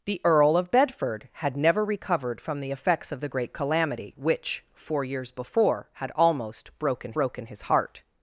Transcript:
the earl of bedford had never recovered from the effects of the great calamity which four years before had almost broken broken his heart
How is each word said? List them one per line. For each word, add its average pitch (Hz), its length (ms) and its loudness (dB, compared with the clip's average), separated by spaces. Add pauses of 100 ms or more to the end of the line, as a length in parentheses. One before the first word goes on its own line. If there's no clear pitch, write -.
the 208 200 -2
earl 156 320 6
of 180 140 -2
bedford 143 640 0
had 139 220 -4
never 170 300 2
recovered 156 560 -2
from 143 180 -6
the 139 120 -6
effects 165 400 -2
of 131 80 -6
the 139 100 -6
great 123 240 -4
calamity 143 640 -2
which - 460 -2 (100)
four 147 300 -4
years 131 280 -6
before 127 640 0
had - 220 -8
almost 147 640 0
broken 127 340 -2
broken 127 340 -2
his 110 160 -10
heart - 420 -2 (180)